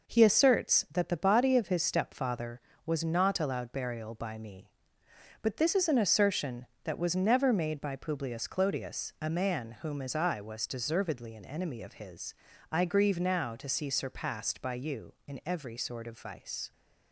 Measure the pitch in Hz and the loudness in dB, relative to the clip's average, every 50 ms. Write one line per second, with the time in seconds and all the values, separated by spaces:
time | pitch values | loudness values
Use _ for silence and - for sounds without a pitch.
0 | _ _ - 233 220 214 - - - 269 233 - - - - - - _ - 175 | _ _ 8 8 8 8 8 8 6 6 6 6 2 2 0 0 0 _ -2 -2
1 | 175 - 175 151 - 190 208 233 254 262 262 247 202 - 185 170 - - - 170 | 0 0 -2 0 2 4 4 4 4 6 4 4 4 2 0 0 0 0 0 0
2 | 123 - - - 135 123 123 117 123 120 120 123 _ _ _ _ _ - 165 151 | -2 -2 -4 -4 -2 -2 -2 -4 -6 -8 -8 -12 _ _ _ _ _ -2 -2 0
3 | 160 160 165 175 190 196 190 - 160 135 131 123 123 120 - 139 127 123 120 117 | 0 0 2 4 2 2 2 0 -2 0 0 -2 -4 -4 -4 -4 -4 -2 -4 -4
4 | 110 110 117 - 120 110 110 110 110 107 95 95 - _ _ _ _ _ _ _ | -6 -8 -6 -6 -6 -6 -6 -8 -8 -10 -12 -14 -16 _ _ _ _ _ _ _
5 | _ _ - - - - - _ - 220 - - 302 339 - 381 359 - 285 247 | _ _ -20 -20 -20 -20 -20 _ -4 -4 2 2 0 2 2 2 2 4 4 4
6 | 208 - - - 208 202 190 - - 135 123 120 127 _ _ _ _ 165 143 147 | 4 4 4 4 4 2 2 0 -4 -4 -6 -8 -10 _ _ _ _ -6 -2 -2
7 | 165 175 175 185 185 208 240 254 277 262 233 185 160 156 156 143 - 143 135 131 | -2 0 0 2 4 4 4 4 4 4 4 4 2 0 -2 -4 -4 -6 -6 -4
8 | - - 151 131 139 127 117 113 - - - - 190 196 170 123 101 87 - - | -4 -4 -4 -2 -2 -4 -4 -6 -8 -4 0 0 2 2 0 -2 -4 -6 -8 -8
9 | - - _ _ 156 156 165 170 190 196 175 135 117 113 117 - - 156 147 143 | -10 -10 _ _ -4 -2 0 0 0 0 0 -2 -4 -8 -10 -8 -6 -6 -4 -4
10 | 131 123 - 151 165 175 131 107 101 110 110 110 - - - 127 - - 156 185 | -4 -4 -2 0 0 0 -2 -2 -6 -8 -8 -8 -8 -6 -6 -6 -4 0 0 0
11 | 202 170 147 120 120 113 113 107 101 - 143 160 185 170 127 113 92 104 - - | 0 0 -2 -4 -6 -12 -10 -12 -12 -8 -6 -4 -4 -4 -4 -6 -8 -10 -10 -10
12 | 107 95 87 - - - - _ - - - - - _ 156 165 180 170 - 202 | -12 -12 -10 -10 -12 -12 -12 _ -20 -20 -20 -20 -12 _ 0 0 0 4 4 4
13 | 208 202 185 165 180 180 185 175 143 120 113 123 - 135 - - 151 139 - - | 4 4 2 2 0 0 0 0 -2 -4 -6 -6 -6 -6 -4 -4 -2 -2 -2 -2
14 | - 131 _ - - 143 120 107 - - - - - 131 123 123 131 156 139 110 | -4 -4 _ -4 -4 -4 -4 -4 -6 -6 -6 -4 -6 -6 -4 -4 -4 -4 -4 -4
15 | 90 85 _ _ _ - 143 - _ 165 180 160 139 123 113 120 - - 123 117 | -6 -12 _ _ _ -10 -10 -8 _ -4 -4 -4 -4 -8 -8 -6 -6 -6 -6 -6
16 | 113 117 113 - - 107 95 - _ - - - - - _ _ _ _ _ _ | -8 -8 -10 -10 -10 -12 -12 -10 _ -10 -8 -8 -8 -10 _ _ _ _ _ _
17 | _ _ | _ _